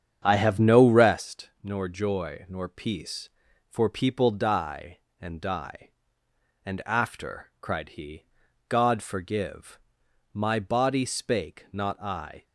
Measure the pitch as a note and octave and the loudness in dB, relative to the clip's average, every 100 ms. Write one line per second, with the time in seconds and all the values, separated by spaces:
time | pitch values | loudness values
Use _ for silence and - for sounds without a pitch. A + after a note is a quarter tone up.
0 | _ _ G2+ G#2 G#2+ G#2 A2 A#2 B2+ A2+ | _ _ 2 4 2 4 6 8 10 8
1 | A2+ F2 - - - _ G2+ G2+ F#2+ F2 | 6 4 -8 -16 -20 _ -8 -6 -6 -4
2 | G#2 G2 D#2+ D2 F2+ F#2 F2+ - A#2 F#2 | -2 -2 -4 -10 -12 -10 -10 -6 -6 -6
3 | - - - _ _ _ _ - D3 - | -8 -14 -14 _ _ _ _ -2 -2 2
4 | C3 - B2 G#2 A2 G2+ D#2 D2 D2+ - | -2 2 0 2 0 0 -2 -10 -14 -20
5 | _ _ F2 E2 F#2+ F2+ C#2+ - - _ | _ _ -12 -8 -6 -6 -8 -16 -20 _
6 | _ _ _ _ _ _ - F#2+ - A2+ | _ _ _ _ _ _ -10 -8 -2 -2
7 | A2+ - C#2+ G1+ - _ - F2 D2+ - | -2 -6 -12 -14 -20 _ -6 -6 -6 -14
8 | D2 D#2 _ _ _ _ _ A#2+ A#2+ A2+ | -14 -16 _ _ _ _ _ 2 2 0
9 | - G2 F2 G#2 F2 D2+ - - _ _ | -4 -8 -4 -4 -4 -10 -20 -20 _ _
10 | _ _ _ G#2 G#2 A2 G2 A#2+ C3 C3+ | _ _ _ -4 -2 -2 0 0 2 0
11 | B2 - - A2+ D#2 - - G2 G2+ - | -4 -6 -2 -2 -2 -16 -14 -6 -4 -4
12 | G2+ F2+ D2+ C#2+ _ | -6 -8 -8 -16 _